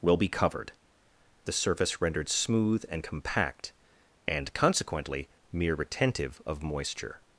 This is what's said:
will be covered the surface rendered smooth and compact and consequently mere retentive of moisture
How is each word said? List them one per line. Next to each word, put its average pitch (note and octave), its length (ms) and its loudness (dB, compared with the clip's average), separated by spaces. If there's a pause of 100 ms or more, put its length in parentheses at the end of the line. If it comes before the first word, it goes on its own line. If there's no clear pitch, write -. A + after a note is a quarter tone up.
will F2 160 6
be G2 100 2
covered - 460 0 (720)
the - 60 -4
surface - 500 0
rendered D#2 280 0
smooth A2 600 2
and E2 140 -4
compact - 720 -4 (560)
and C#2+ 260 -2
consequently D2 760 0 (220)
mere E2+ 240 2
retentive D2 720 -2
of D2+ 160 -6
moisture C#2+ 600 -6 (160)